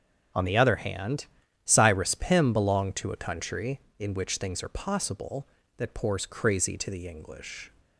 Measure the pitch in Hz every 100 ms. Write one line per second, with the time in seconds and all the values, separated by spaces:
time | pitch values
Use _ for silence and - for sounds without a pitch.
0 | _ _ _ - 92 104 131 98 101 92
1 | 98 143 - _ _ _ - - 110 95
2 | 87 - - 180 139 110 101 98 98 -
3 | 98 - - 82 - 90 113 143 _ _
4 | 101 95 92 - 98 90 - - - 202
5 | - - - 135 - _ _ - 120 -
6 | 110 95 - - 113 98 - 95 - 92
7 | 87 78 - - - - - _ _